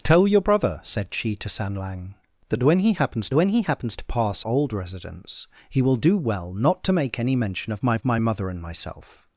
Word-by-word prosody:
"Tell 170 +5 +6
your 205 0 +5
brother," 205 +1 +2
said 105 -3 -4
she 110 -2 -2
to 105 - -6
San 100 -1 -1
lang, 95 0 -9 0.3
"that 110 +3 -1
when 155 +7 +6
he 220 +3 +4
happens 125 - -1
when 170 +6 +5
he 235 +3 +3
happens 135 - -3
to - - -13
pass 110 -5 -1
old 130 +1 0
residence 95 -2 -8 0.2
he 130 - +1
will 130 0 +4
do 165 - +3
well 100 - -3
not 140 - +1
to 190 - +3
make 140 -11 0
any 125 +3 0
mention 110 -2 -2
of 105 - -7
my 115 -2 +3
of 115 - -3
my 120 -3 +2
mother 110 -4 -1
and 90 -2 -8
myself." 85 0 -7
115 Hz, 225 wpm, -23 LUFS, 100-150 Hz, 0.3 s, Tell